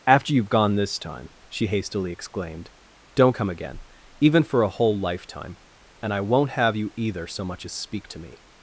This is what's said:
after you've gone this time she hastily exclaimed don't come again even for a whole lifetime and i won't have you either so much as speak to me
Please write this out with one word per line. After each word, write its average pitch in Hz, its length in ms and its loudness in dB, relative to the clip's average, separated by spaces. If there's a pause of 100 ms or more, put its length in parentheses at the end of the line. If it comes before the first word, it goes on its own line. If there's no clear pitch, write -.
after 139 260 6
you've 117 160 2
gone 107 260 4
this 101 220 -2
time 65 320 -12 (200)
she - 180 -2
hastily 95 440 -4
exclaimed 85 580 -10 (460)
don't 127 200 6
come 104 160 -2
again 80 300 -8 (420)
even 151 220 6
for 131 180 2
a 104 80 2
whole 107 300 2
lifetime 90 580 -8 (440)
and 107 120 -4
i 101 80 -2
won't 127 300 2
have 113 240 0
you 104 200 -4
either 92 320 -4
so - 160 -8
much 90 220 -8
as 90 80 -12
speak - 360 -10
to - 100 -14
me 71 200 -18 (240)